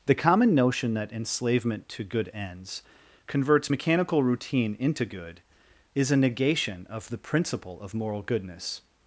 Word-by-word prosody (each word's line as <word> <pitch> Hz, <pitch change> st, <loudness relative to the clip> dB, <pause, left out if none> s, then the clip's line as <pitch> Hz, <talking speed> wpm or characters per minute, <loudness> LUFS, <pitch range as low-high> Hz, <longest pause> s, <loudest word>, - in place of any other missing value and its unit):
The 140 Hz, -, +6 dB
common 185 Hz, -, +6 dB
notion 125 Hz, -3 st, +3 dB
that 105 Hz, 0 st, -5 dB
enslavement 115 Hz, 0 st, -1 dB
to 115 Hz, -, -8 dB
good 110 Hz, +3 st, -3 dB
ends 95 Hz, -2 st, -9 dB, 0.5 s
converts 145 Hz, +1 st, +3 dB
mechanical 160 Hz, +2 st, +2 dB
routine 125 Hz, -3 st, 0 dB
into 135 Hz, -1 st, 0 dB
good 90 Hz, -4 st, -13 dB, 0.5 s
is 140 Hz, +1 st, +2 dB
a 140 Hz, -, +5 dB
negation 130 Hz, -, +1 dB
of 110 Hz, +2 st, -10 dB
the 120 Hz, -, -6 dB
principle 125 Hz, -, -3 dB
of 100 Hz, +2 st, -12 dB
moral 110 Hz, -2 st, -4 dB
goodness. 95 Hz, -6 st, -5 dB
120 Hz, 145 wpm, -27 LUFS, 105-140 Hz, 0.5 s, The